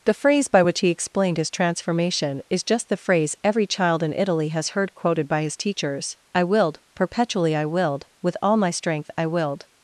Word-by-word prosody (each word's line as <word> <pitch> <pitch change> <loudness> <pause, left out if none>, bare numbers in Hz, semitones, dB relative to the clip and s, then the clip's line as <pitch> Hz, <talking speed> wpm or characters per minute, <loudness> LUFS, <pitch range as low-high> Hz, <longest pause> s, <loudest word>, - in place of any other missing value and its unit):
The 220 -2 +4
phrase 285 -1 +4
by 195 -3 +7
which 175 -1 +2
he 185 - +3
explained 175 +1 0
his 160 -1 -1
transformation 170 -5 -1
is 185 -2 0
just 225 +1 0
the 205 - 0
phrase 165 -5 +1
every 210 +1 +3
child 175 -3 +1
in 155 -3 -1
Italy 170 -5 0
has 160 0 -2
heard 195 -2 -2
quoted 165 -4 -1
by 155 0 0
his 150 -1 -4
teachers: 150 -9 -3 0.2
"I 180 - +4
willed, 190 -4 +2
perpetually 185 -4 0
I 150 0 0
willed, 155 -4 -1 0.2
with 180 -1 -2
all 205 +3 +4
my 190 -5 +3
strength 160 -3 -3
I 165 - 0
willed." 160 -4 -3
175 Hz, 200 wpm, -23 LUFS, 155-195 Hz, 0.2 s, by